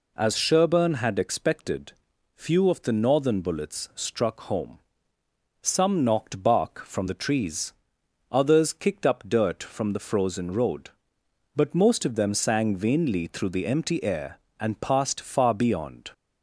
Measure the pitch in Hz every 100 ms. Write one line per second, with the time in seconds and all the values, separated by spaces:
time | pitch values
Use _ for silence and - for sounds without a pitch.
0 | _ - 110 - - 160 165 170 170 139
1 | 117 98 - - 165 160 - 71 71 _
2 | _ _ _ _ - 170 190 170 - 110
3 | 117 151 135 101 87 80 76 - - -
4 | - - 113 - - 95 60 - _ _
5 | _ _ _ _ _ _ - - 190 190
6 | 123 110 _ 98 110 113 78 - - -
7 | 92 92 - 143 92 76 - _ _ _
8 | _ _ _ 131 139 156 160 - 202 190
9 | 143 - 95 113 98 82 - - 107 98
10 | - 107 95 90 87 98 117 71 - _
11 | _ _ _ _ _ - 147 170 208 233
12 | 147 110 101 101 - 110 110 95 110 147
13 | 156 92 82 - 101 92 85 143 - 170
14 | 104 82 69 - _ _ 110 104 - 135
15 | 139 - - - 123 104 120 90 71 60
16 | - _ _ _